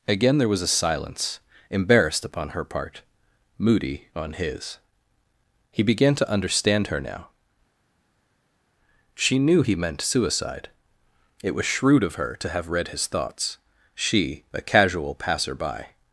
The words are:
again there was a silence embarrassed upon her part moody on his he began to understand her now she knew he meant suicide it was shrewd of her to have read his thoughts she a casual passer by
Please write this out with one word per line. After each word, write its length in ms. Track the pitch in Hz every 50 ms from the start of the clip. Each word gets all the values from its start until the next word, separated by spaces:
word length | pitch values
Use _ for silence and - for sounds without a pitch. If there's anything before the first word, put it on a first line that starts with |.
| _
again 300 | - 104 98 120 123 143
there 120 | 151 127 107
was 140 | 104 92 87
a 40 |
silence 720 | 82 - - 90 82 80 71 - - - - - - - - _ _ _ - _ _
embarrassed 540 | - 98 95 92 120 117 87 78 - - -
upon 260 | 87 - - 76 76
her 140 | - 87 76
part 380 | - - 76 67 - - - _ _ _ _ _ _ _ _ _ _ _ -
moody 500 | 95 113 117 - - 67 69 - - _ _
on 200 | 82 78 78 -
his 440 | - 90 76 65 - - - - - _ _ _ _ _ _ _ _ _ _ _ _ _ _ _ _ _ _
he 120 | _ -
began 320 | 104 104 113 - 139 143 143
to 140 | - - -
understand 560 | 107 101 92 90 - - - 104 104 104 101
her 140 | - 80 73
now 280 | 69 55 50 - - - _ _ _ _ _ _ _ _ _ _ _ _ _ _ _ _ _ _ _ _ _ _ _ _ _ _ _ _ _ _ _ _ _ _ _ _ _
she 240 | - - - 123 135
knew 240 | 139 151 175 175
he 160 | 120 107 95
meant 260 | 85 87 85 73 -
suicide 680 | - - - 131 107 80 - - - 64 65 - - - _ _ _ _ _ _ _ _ _ _ _ _ _ _ -
it 120 | 95 76
was 100 | - -
shrewd 380 | - - - 131 135 147 135 98
of 120 | 82 -
her 200 | - 71 60 - -
to 100 | - 87
have 200 | 80 90 82 80
read 200 | 85 87 82 -
his 180 | - 78 -
thoughts 500 | - - 85 67 55 - - - - - _ _ _ _ _ _ _ _
she 480 | - - - - 104 85 67 67 - _ _ -
a 80 | -
casual 540 | - - - 107 101 92 87 87 73 71 69
passer 400 | _ - 90 82 - - - 69
by 320 | - 80 76 58 53 - - _ _ _ _